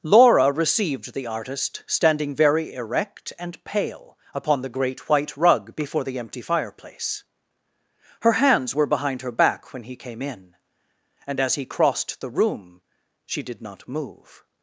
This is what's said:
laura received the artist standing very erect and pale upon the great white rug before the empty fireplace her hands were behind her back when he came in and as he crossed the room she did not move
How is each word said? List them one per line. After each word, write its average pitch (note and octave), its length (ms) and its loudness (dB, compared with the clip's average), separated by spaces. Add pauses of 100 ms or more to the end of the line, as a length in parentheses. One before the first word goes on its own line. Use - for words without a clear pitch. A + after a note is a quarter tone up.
laura E3 480 8
received D3 600 -2
the C3 140 -6
artist A2+ 580 -8
standing D3+ 500 0
very D3+ 380 2
erect B2+ 640 -6
and F3 260 -10
pale A#2+ 540 -6 (160)
upon C#3+ 280 0
the B2+ 80 -6
great C3 380 -4
white D3 300 0
rug C3 380 2
before D3 280 -4
the B2+ 140 -6
empty A#2 240 -10
fireplace - 840 -6 (960)
her E4 120 6
hands G#3+ 420 2
were D3 140 2
behind C3 360 -2
her B2+ 80 -4
back A#2 420 0
when B2 120 -10
he B2 120 -12
came A#2 260 -10
in G2 320 -10 (720)
and C3+ 140 -4
as C3 140 0
he C#3 100 -6
crossed - 560 0
the C3+ 80 -6
room A#2 520 -2 (440)
she - 180 -8
did A2+ 180 -10
not G2+ 280 -12
move C3 560 -8 (180)